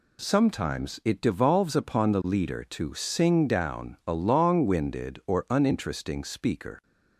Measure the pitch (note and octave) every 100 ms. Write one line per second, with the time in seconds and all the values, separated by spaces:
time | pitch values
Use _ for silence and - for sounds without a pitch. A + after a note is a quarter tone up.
0 | _ - - G3+ A3+ - E2 C2 C2+ -
1 | A2+ G#2 A#2+ F#2 B2+ F3+ F3+ D3 - A#2+
2 | G#2+ G2 F#2 G2 D#2 A#1+ B1 - D#2 -
3 | - - E3+ E3+ C#3 G#2 D#2 A#1+ A#1+ -
4 | - E2 F#2+ C#3+ E3+ F3 A2+ F2 D2 B1+
5 | B1+ B1+ - F2 - C3 C3+ - - C#2+
6 | - C#2+ C#2 - A#2+ D2+ - - _ _
7 | _